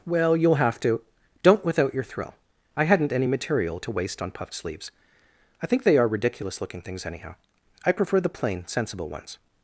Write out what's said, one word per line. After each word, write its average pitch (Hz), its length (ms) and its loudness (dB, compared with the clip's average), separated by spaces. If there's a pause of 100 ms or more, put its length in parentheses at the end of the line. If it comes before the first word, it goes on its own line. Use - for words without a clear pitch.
"Well, 165 300 2
you'll 165 200 4
have 131 260 2
to 117 200 0 (420)
don't 202 220 6
without 156 280 0
your 131 100 -4
thrill. - 320 -10 (400)
I 151 100 2
hadn't 160 260 4
any 127 160 0
material 123 540 -2
to - 120 -8
waste 92 300 -4
on 90 100 -6
puffed - 220 -12
sleeves. - 380 -10 (720)
I - 40 -4
think 262 180 0
they 165 140 6
are 120 100 6
ridiculous 107 540 -4
looking 92 200 -8
things 92 240 -10
anyhow. 82 300 -10 (500)
I 180 60 2
prefer 190 280 0
the 175 100 -2
plain, 90 380 -6
sensible 95 420 -6
ones." - 280 -14 (260)